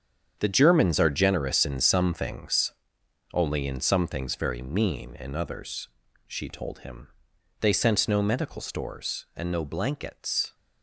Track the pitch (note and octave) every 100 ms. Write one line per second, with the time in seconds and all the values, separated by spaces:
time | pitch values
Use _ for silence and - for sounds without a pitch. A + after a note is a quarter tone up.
0 | _ _ _ _ G#2 G2 D3+ F3 F#2+ D#2+
1 | E2 D2 F#2+ F#2 C2+ - D2 C2+ - F#2
2 | F2+ E2+ A#1+ A1 - - - _ _ _
3 | _ _ _ F2 D#2+ D2 C#2 C2+ - F#2
4 | E2+ C#2+ B1+ - C#2+ A#1+ C2 E2+ G#2+ C2
5 | A#1+ B1 C2 D2 - - - - - _
6 | _ _ _ - - - - - - A#1+
7 | - - _ _ _ _ G#2+ G2+ A#2 G#2+
8 | - G#2 G2+ B2 E2 - - - A#1+ -
9 | - - - - F2 F2 D2+ E2+ A2+ D3
10 | - - - - - _ _ _